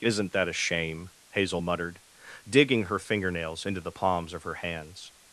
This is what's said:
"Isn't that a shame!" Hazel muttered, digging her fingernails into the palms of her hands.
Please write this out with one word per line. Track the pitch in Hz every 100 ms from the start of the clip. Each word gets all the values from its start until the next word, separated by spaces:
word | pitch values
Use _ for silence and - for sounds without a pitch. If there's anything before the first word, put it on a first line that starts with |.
"Isn't | 117 104 95
that | 98 87
a |
shame!" | 80 - 85 82 80 90 - -
Hazel | 104 95 87
muttered, | 87 87 85 87 - - - - -
digging | 127 139 120
her | 92 98
fingernails | - 107 92 85 80 82 101
into | 95
the | 85
palms | - 95 87 82
of | 85
her | 87
hands. | 78 87 82 78 87 - - -